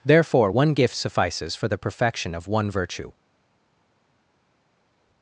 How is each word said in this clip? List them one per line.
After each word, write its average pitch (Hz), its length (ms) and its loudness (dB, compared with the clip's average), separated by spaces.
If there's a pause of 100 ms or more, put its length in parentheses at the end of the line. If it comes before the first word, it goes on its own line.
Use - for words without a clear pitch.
Therefore 139 480 4
one 139 240 2
gift 123 220 2
suffices 90 600 -4
for 113 120 -6
the 98 100 -2
perfection 110 560 -4
of 85 140 -10
one 104 240 -2
virtue. - 400 -6 (2000)